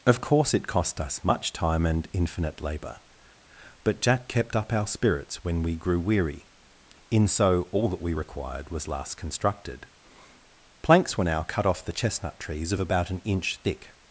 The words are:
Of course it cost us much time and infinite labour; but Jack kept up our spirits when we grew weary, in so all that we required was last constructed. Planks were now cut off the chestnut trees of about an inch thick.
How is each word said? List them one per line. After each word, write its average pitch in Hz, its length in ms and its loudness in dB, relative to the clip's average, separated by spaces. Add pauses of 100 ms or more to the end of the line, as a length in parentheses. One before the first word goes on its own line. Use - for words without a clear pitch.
Of 123 140 6
course - 360 2
it - 100 0
cost - 340 -2
us - 240 -6
much - 300 0
time 82 320 0
and 80 260 0
infinite 85 480 -2
labour; 76 420 -8 (800)
but 104 180 0
Jack 127 260 2
kept - 280 -2
up 107 180 0
our 104 140 0
spirits - 580 -2
when 85 160 0
we 82 160 -2
grew 87 240 0
weary, 85 460 0 (640)
in 107 160 6
so 92 440 4
all 101 180 2
that 90 120 -4
we 85 140 -2
required 69 560 -6
was 80 180 -6
last 69 300 -8
constructed. 80 680 -4 (960)
Planks - 360 6
were 98 80 2
now 80 180 2
cut - 220 -2
off 92 180 2
the - 80 -6
chestnut - 480 -4
trees 82 320 -6
of 101 80 0
about 90 320 0
an 92 140 -4
inch 95 400 -2
thick. - 280 -6 (180)